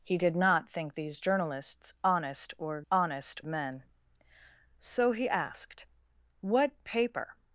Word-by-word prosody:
He 180 - 0
did 175 -1 +2
not 185 -2 +4
think 155 -4 -7
these 150 -2 -3
journalists 165 -8 -1
honest 170 -7 +2
or 155 -1 -6
honest 170 -7 +2
men. 140 -4 -5 1.0
So 245 - +3
he 245 +1 -1
asked, - - -3 0.6
"What 265 +8 +2
paper?" 235 +1 -2
175 Hz, 120 wpm, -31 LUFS, 150-195 Hz, 1.0 s, not